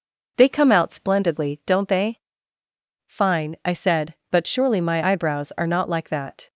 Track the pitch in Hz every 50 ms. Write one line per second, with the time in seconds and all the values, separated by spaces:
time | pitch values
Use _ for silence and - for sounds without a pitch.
0 | _ _ _ _ _ _ _ - 247 269 - - 294 269 214 180 170 - - -
1 | _ 190 190 202 190 175 156 147 151 143 147 - _ - 185 196 202 - 196 185
2 | 196 220 233 _ _ _ _ _ _ _ _ _ _ _ _ _ _ _ _ _
3 | _ _ - - 202 190 180 160 151 151 160 _ _ 175 180 - - 190 170 160
4 | 151 156 - _ _ _ - 175 170 - - 254 262 262 226 185 170 170 165 165
5 | 160 185 196 180 - 156 147 147 147 - - - 170 170 170 180 - - 170 165
6 | - - 165 143 139 - - - - _ _